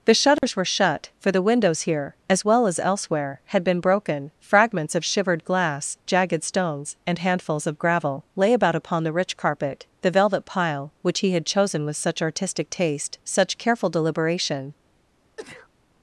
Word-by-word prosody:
The 225 - +8
shutters 275 0 +4
were 185 -2 -1
shut, 180 -3 +1
for 195 - 0
the 190 - +3
windows 200 -6 +3
here, 150 -5 -3
as 190 +1 +3
well 225 +2 +5
as 175 -4 -1
elsewhere, 155 -7 -2
had 200 -3 0
been 180 -2 +1
broken; 165 -6 0
fragments 200 -7 +3
of 170 - 0
shivered 180 -3 0
glass, 175 -6 -1
jagged 180 -4 +1
stones, 160 -5 -3
and 175 -1 -2
handfuls 175 -4 -2
of 155 -2 -3
gravel, 155 -5 0
lay 195 +5 +3
about 170 -9 +3
upon 165 0 -3
the 160 - -1
rich 180 +3 -2
carpet, 150 -5 -4
the 185 - +2
velvet 195 0 +3
pile 150 -6 -3
which 175 -2 0
he 195 - +1
had 170 -3 -1
chosen 195 -6 +1
with 150 0 -5
such 170 0 -2
artistic 165 0 -3
taste, 155 -5 -3
such 190 -2 +1
careful 235 -4 0
deliberation. 160 -3 -1
175 Hz, 170 wpm, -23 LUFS, 155-190 Hz, -, The